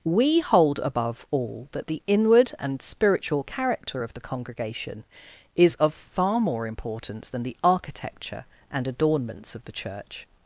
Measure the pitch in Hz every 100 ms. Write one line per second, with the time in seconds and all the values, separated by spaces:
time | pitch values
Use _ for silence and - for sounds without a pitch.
0 | 165 180 277 330 - 196 156 143 143 123
1 | 117 117 - 139 117 110 127 147 - 160
2 | - 202 220 233 254 - 139 135 - -
3 | 208 190 - 147 - - 262 - - 131
4 | 117 - - 131 123 117 110 113 - 110
5 | - - - - _ - 175 - 156 -
6 | - - 190 233 208 117 113 110 120 110
7 | - 107 - 123 123 - 175 185 - -
8 | - - - - - _ _ 139 127 127
9 | 156 151 117 107 - 113 - - - 101
10 | - - - _